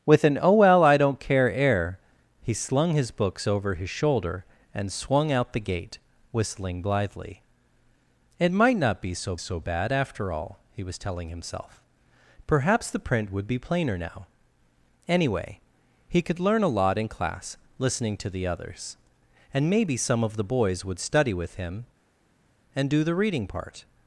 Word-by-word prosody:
With 150 Hz, 0 st, +7 dB
an 145 Hz, -4 st, +5 dB
oh 180 Hz, +4 st, +7 dB
well 185 Hz, -5 st, +9 dB
I 145 Hz, -1 st, +9 dB
don't 140 Hz, -3 st, +2 dB
care 130 Hz, -3 st, +3 dB
air 95 Hz, -10 st, +1 dB, 0.4 s
he 115 Hz, -, -3 dB
slung 140 Hz, -, +1 dB
his 135 Hz, -7 st, 0 dB
books 100 Hz, -3 st, -3 dB
over 100 Hz, -1 st, -1 dB
his 95 Hz, +1 st, -8 dB
shoulder 95 Hz, -, -1 dB, 0.3 s
and 100 Hz, -1 st, -6 dB
swung 145 Hz, -, +1 dB
out 125 Hz, -2 st, 0 dB
the 120 Hz, -, -1 dB
gate, 95 Hz, -5 st, -7 dB, 0.3 s
whistling 95 Hz, -5 st, -4 dB
blithely. 100 Hz, 0 st, -4 dB, 1.0 s
It 175 Hz, +1 st, +3 dB
might 230 Hz, +6 st, +5 dB
not 115 Hz, -, +1 dB
be 95 Hz, -3 st, -7 dB
so 90 Hz, +1 st, -5 dB
so 85 Hz, 0 st, -7 dB
bad, 85 Hz, -, -3 dB
after 135 Hz, -8 st, -2 dB
all, 75 Hz, -1 st, -9 dB
he -, -, -10 dB
was 90 Hz, -1 st, -9 dB
telling 90 Hz, -4 st, -8 dB
himself. 85 Hz, 0 st, -11 dB, 0.7 s
Perhaps 160 Hz, -, +3 dB
the -, -, -4 dB
print 110 Hz, -, -2 dB
would 100 Hz, +1 st, -5 dB
be 125 Hz, +2 st, -2 dB
plainer 155 Hz, -, -2 dB
now. 90 Hz, +3 st, -10 dB, 0.8 s
Anyway, 150 Hz, -, 0 dB, 0.5 s
he 175 Hz, 0 st, +2 dB
could 175 Hz, +2 st, -4 dB
learn 205 Hz, +4 st, +3 dB
a 190 Hz, -, +4 dB
lot 95 Hz, -5 st, +2 dB
in 110 Hz, +1 st, -1 dB
class -, -, -7 dB, 0.2 s
listening 120 Hz, -5 st, -2 dB
to 100 Hz, +3 st, -7 dB
the 95 Hz, 0 st, -5 dB
others; 85 Hz, -2 st, -8 dB, 0.6 s
and 140 Hz, +4 st, +1 dB
maybe 210 Hz, -, +2 dB
some 115 Hz, 0 st, +1 dB
of 110 Hz, -1 st, -2 dB
the 110 Hz, -1 st, -3 dB
boys 95 Hz, -6 st, -1 dB
would 95 Hz, -2 st, -7 dB
study 150 Hz, +3 st, +2 dB
with 85 Hz, -1 st, -8 dB
him, 95 Hz, +6 st, -9 dB, 0.9 s
and 135 Hz, +1 st, 0 dB
do 150 Hz, +2 st, +2 dB
the 170 Hz, +1 st, 0 dB
reading 175 Hz, -, 0 dB
part. 90 Hz, 0 st, -11 dB
115 Hz, 170 wpm, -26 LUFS, 95-150 Hz, 1.0 s, well